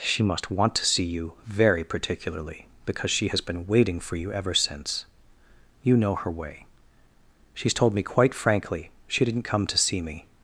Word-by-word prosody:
She 115 - +2
must 95 -5 -1
want - - +1
to - - +2
see 95 - +4
you 85 -1 -6
very 105 -5 +3
particularly, 80 - -7 0.2
because - - -3
she - - +2
has - - 0
been 85 +1 -8
waiting 105 -5 +3
for 90 - -8
you 85 +4 -6
ever 100 -2 -4
since, 75 0 +1 0.8
you 125 0 +5
know 100 -4 +2
her 90 - -5
way; 80 -3 -11 0.9
she's - - 0
told 120 -3 +3
me 100 - 0
quite 125 +6 +3
frankly 105 -6 -1 0.2
she 130 - +3
didn't 120 0 -2
come 105 -3 -1
to - - -3
see 95 - +4
me. 80 -1 -10
100 Hz, 185 wpm, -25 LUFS, 85-110 Hz, 0.9 s, you